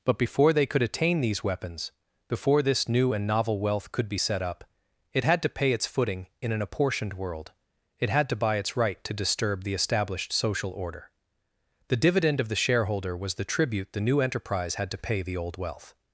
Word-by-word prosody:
But 125 - +2
before 140 +6 +5
they 150 -2 +4
could 140 -1 0
attain 160 +8 +2
these 105 -6 -1
weapons, 90 -4 -4 0.4
before 145 +2 +3
this 135 -3 +2
new 125 +2 +3
and 105 -1 -2
novel 110 -1 +1
wealth 105 0 -2
could 120 -4 -2
be 100 - -3
set 95 0 +1
up, 90 -1 -5 0.5
it 130 - +2
had 170 +1 +4
to 155 - +1
pay 135 -2 +1
its 115 - +1
footing 95 -8 -2
in 120 -2 -2
an 110 -1 -1
apportioned 110 -3 -1
world, 90 -4 -8 0.5
it - - 0
had 145 -1 +3
to 125 - 0
buy 110 -1 +1
its 100 +3 -2
right 110 -5 0
to 105 - -5
disturb 100 -1 0
the 100 - -2
established 95 0 0
social 100 -3 0
order. 90 -3 -9 0.8
The 130 - +2
dividend 160 -2 +4
of 120 - 0
the 110 - -3
shareholder 100 -6 +1
was 95 -1 -3
the 100 - -5
tribute 105 -8 -1
the 105 - -5
new 130 +7 +3
enterprise 100 -9 -2
had 100 -2 -4
to - - -4
pay 110 -5 -2
the 90 0 -6
old 85 +1 -6
wealth. 85 -4 -8
105 Hz, 210 wpm, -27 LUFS, 95-130 Hz, 0.8 s, before